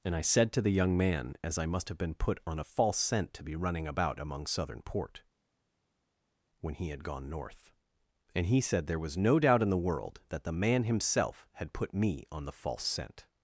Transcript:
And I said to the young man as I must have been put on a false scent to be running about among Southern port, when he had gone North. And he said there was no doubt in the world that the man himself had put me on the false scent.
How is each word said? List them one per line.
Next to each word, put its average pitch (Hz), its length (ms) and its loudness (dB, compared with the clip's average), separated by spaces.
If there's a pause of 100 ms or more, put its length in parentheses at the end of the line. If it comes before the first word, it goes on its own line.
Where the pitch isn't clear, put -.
And 87 120 0
I 80 60 0
said 117 320 4
to 123 80 2
the 104 100 4
young 92 260 4
man 80 460 2
as 82 140 -2
I 82 80 -2
must 87 240 -2
have 80 80 -8
been 82 180 -4
put - 320 0
on 80 100 -4
a 76 60 -6
false 107 360 0
scent - 360 -2
to - 80 -14
be 78 140 -6
running 85 300 -2
about 76 320 -2
among 73 280 -8
Southern - 360 -4
port, - 400 -6 (1400)
when 73 140 -4
he 85 140 -4
had 71 140 -8
gone 69 260 -6
North. 71 420 -10 (600)
And 87 120 0
he 127 160 4
said 85 260 0
there 82 120 -2
was 80 180 -4
no 117 220 6
doubt 123 220 6
in 101 80 4
the 92 80 4
world 80 520 -2
that 78 140 -6
the 85 80 -4
man 110 320 2
himself - 720 0
had - 200 -8
put - 200 -4
me 95 380 0
on 73 140 -6
the 71 60 -6
false - 320 -6
scent. - 420 -6 (180)